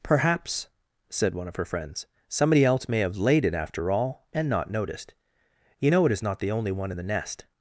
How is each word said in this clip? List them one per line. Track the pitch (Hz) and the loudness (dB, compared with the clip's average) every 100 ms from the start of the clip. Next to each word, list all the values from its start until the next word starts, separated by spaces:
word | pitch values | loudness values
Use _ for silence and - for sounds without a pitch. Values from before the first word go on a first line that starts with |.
"Perhaps," | - 147 156 170 - - - _ _ _ _ | 2 2 2 0 -4 -8 -8 _ _ _ _
said | - 101 | 0 0
one | 90 87 | 0 -8
of | - | -6
her | |
friends, | 87 87 78 - - _ _ | -4 -4 -6 -12 -14 _ _
"somebody | - 151 156 | 0 4 6
else | 131 123 - | 6 2 0
may | 113 | 0
have | 95 98 | 0 0
laid | 110 156 | 2 4
it | 101 | 2
after | 82 78 - 87 | -2 -4 -4 -2
all, | 98 131 - _ | 0 -2 -6 _
and | 156 156 | -4 0
not | 101 - | 0 -2
noticed. | 110 98 - - _ _ _ _ _ _ _ | -4 -4 -6 -12 _ _ _ _ _ _ _
You | 139 | 2
know | 175 | 4
it | 160 | 4
is | 101 | 2
not | 107 95 | -2 -2
the | 98 | -2
only | 110 107 | 0 -2
one | 95 95 | -2 -4
in | 90 | -4
the | |
nest." | 92 104 - - - _ | -4 -4 -4 -14 -16 _